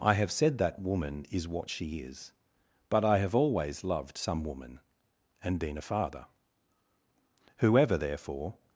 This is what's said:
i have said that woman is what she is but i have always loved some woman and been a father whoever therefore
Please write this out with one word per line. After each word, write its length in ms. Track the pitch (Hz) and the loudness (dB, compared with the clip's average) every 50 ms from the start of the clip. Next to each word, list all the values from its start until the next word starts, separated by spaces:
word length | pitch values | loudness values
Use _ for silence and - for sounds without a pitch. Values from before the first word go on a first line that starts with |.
| - | 4
i 120 | 107 104 | 4 4
have 160 | 101 104 92 | 4 2 0
said 260 | - - 151 160 139 | 2 2 2 2 4
that 240 | 120 92 82 - - | 2 0 0 0 -4
woman 460 | 95 92 98 92 80 71 71 73 69 - | -4 -2 0 0 0 -2 -4 -8 -8 -6
is 180 | 107 92 80 | -4 -4 -4
what 220 | 85 82 85 - | -4 -6 -6 -6
she 320 | - - - 90 78 80 78 | -8 -8 -8 -6 -6 -6 -8
is 320 | 64 64 67 - - - _ _ _ _ _ _ _ _ _ _ _ | -8 -10 -14 -16 -18 -20 _ _ _ _ _ _ _ _ _ _ _
but 160 | _ 107 110 104 | _ 0 2 4
i 140 | 107 104 | 4 4
have 180 | 98 98 92 104 | 4 4 4 4
always 480 | 123 147 151 120 87 76 73 71 - - | 4 4 4 2 0 -2 -2 -6 -6 -2
loved 340 | 92 87 78 65 69 - | -2 -2 -2 -2 -8 -10
some 280 | - - - 85 80 78 | -6 -4 -2 -2 -2 -2
woman 340 | 76 69 65 64 62 64 64 _ _ _ _ _ _ _ _ _ _ _ _ - | -4 -6 -8 -12 -14 -16 -20 _ _ _ _ _ _ _ _ _ _ _ _ -4
and 160 | 90 92 82 | -2 -2 0
been 180 | 82 78 73 | -2 -4 -4
a 40 | 76 | -8
father 440 | - - 104 107 95 71 73 67 60 _ _ _ _ _ _ _ _ _ _ _ _ _ _ _ _ _ _ _ _ _ _ _ _ - _ | -6 -4 -2 -2 -2 -2 -6 -12 -16 _ _ _ _ _ _ _ _ _ _ _ _ _ _ _ _ _ _ _ _ _ _ _ _ -20 _
whoever 400 | _ 123 110 110 127 147 123 98 | _ 4 6 6 6 6 4 2
therefore 640 | 76 73 71 73 71 - - 71 69 73 92 113 _ _ _ _ | 0 0 -2 -4 -6 -6 -8 -8 -6 -8 -8 -10 _ _ _ _